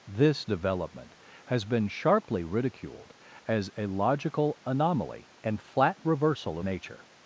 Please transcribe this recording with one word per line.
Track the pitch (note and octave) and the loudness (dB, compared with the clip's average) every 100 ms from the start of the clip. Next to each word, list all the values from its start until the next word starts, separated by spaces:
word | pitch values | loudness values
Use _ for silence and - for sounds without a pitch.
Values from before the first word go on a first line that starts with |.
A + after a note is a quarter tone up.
| - | -8
This | G2+ D3+ C#3+ | 4 4 4
development | - F#2+ F#2+ F#2 D#2+ C2 A#1+ - - - | -2 0 0 0 -4 -10 -18 -20 -20 -20
has | - B2+ | -2 -2
been | G2+ A#2+ G#2 | 2 0 0
sharply | - D#3 G#3 - G2+ | 0 4 4 2 -4
ridiculed | E2 G#2 B2+ - D#2 - - - - - - | 0 0 -2 -4 -14 -14 -20 -20 -20 -12 -2
as | A2 F#2+ - | -2 -2 -6
a | G#2 | -4
logical | F#2+ G#2+ C#3+ D#3+ D3+ D3+ - | 0 0 0 -2 0 0 -2
anomaly | - C3+ D#3+ D3+ C#2+ A#1 - - | -4 0 2 0 -2 -8 -16 -6
and | A2 G#2+ | -4 -4
flat | - - C#3 - | -2 2 2 2
reversal | D#3+ D#3 D3+ D3 - D#2+ | -2 2 2 0 -4 -4
nature. | F#2+ F#2 - - - - | -4 -4 -8 -18 -20 -20